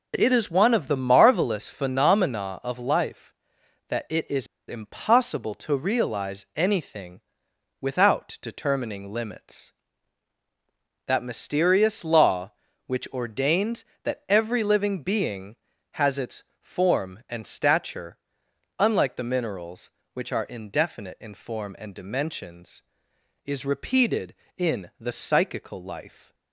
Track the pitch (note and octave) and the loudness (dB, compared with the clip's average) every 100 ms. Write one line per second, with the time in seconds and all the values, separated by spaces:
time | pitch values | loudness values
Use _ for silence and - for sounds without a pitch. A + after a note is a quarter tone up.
0 | _ - A#3 B3 - E3+ A3+ A3+ C#3 C3+ | _ 0 4 2 2 4 4 4 2 -2
1 | B2+ B2+ A3+ G#3+ C3 G#2 - - C3+ C3 | 6 8 8 6 0 -2 -4 -4 -2 2
2 | D3 G#3+ E3 A2+ G2 F#2+ B2 B2 B2 D#3+ | 4 4 2 -2 -6 -6 -8 -6 0 0
3 | C3 - - _ _ _ _ _ _ B2 | 0 -8 -20 _ _ _ _ _ _ -6
4 | - D#3+ - C#3 - _ - A2+ G#2 - | -2 -6 -2 -4 -4 _ -12 -10 -10 -8
5 | - A#3+ B3 C3+ A2 G#2 - C#3 D#3+ A#3+ | 4 4 4 -4 -4 -8 -2 -2 0 -2
6 | E3+ G#2 G2 G2 - - F#3 G3 - G#2 | -2 -2 -4 -6 -8 -2 0 0 -2 -12
7 | F2+ F#2 _ _ _ _ _ _ C3+ F3+ | -12 -16 _ _ _ _ _ _ -4 4
8 | F#3+ C3 - - A#2 - D3 C#3 A#2 G2+ | 4 4 -4 -12 -12 -4 -2 -2 -2 -6
9 | G2 A2 A2+ - _ - - _ _ _ | -6 -6 -6 -8 _ -14 -14 _ _ _
10 | _ _ _ _ _ _ _ _ _ _ | _ _ _ _ _ _ _ _ _ _
11 | - C3 B2 A#2 - D3 F3 F#3+ G#3+ - | -2 -2 0 -6 -2 0 2 4 2 0
12 | D#3+ D#3+ A#2+ F#2 F#2+ _ _ _ - B2+ | 4 6 6 4 -6 _ _ _ -6 -4
13 | - B2+ A#2 G#2+ C3+ F3 G#3+ A#3 - _ | -4 -6 -4 -2 0 2 0 -6 -10 _
14 | - - - G#3 A3 A#3+ G#3 G#3 G3+ F#3+ | -6 -6 2 2 4 0 2 2 2 -2
15 | C#3 G#3+ C3+ G2 F#2+ - _ _ _ - | -2 0 0 -4 -10 -18 _ _ _ 0
16 | C#3+ C3+ B2 - _ _ _ - F#3 C3 | 2 2 -6 -8 _ _ _ 0 2 2
17 | F#2 F#2+ _ A#2 G#2+ - D3 E3 - - | 0 -12 _ -8 -6 0 2 2 0 -10
18 | E2+ - _ _ _ _ _ - G#3+ G#3 | -12 -16 _ _ _ _ _ 0 2 4
19 | C#3 - A#2+ B2+ A#2 F#2+ E2+ F2+ - _ | 0 -2 -2 -2 -2 -6 -10 -12 -16 _
20 | _ - B2 A#2+ - A#2+ G#2+ C#3+ E3 - | _ -10 -4 -4 -4 -8 -4 -2 -2 -4
21 | G2 - A2 G#2 - A2 G#2 F#2 G#2+ G2 | -12 -12 -14 -14 -8 -6 -6 -8 -12 -10
22 | F#2+ B2+ D#3 - F2+ F2 F2 - _ _ | -6 -4 -4 -6 -12 -14 -18 -18 _ _
23 | _ _ _ _ - C#3 C#3 C#3 - C4 | _ _ _ _ -6 -4 -2 -4 0 2
24 | A#3 B2 F2+ _ _ - F3+ A#2+ F2 _ | 2 0 -4 _ _ -2 0 0 -6 _
25 | A#2 - - D3+ F#3+ A2+ - G2 F2+ E2 | -4 -2 2 2 2 -6 -10 -12 -8 -10
26 | - - - _ _ | -12 -20 -20 _ _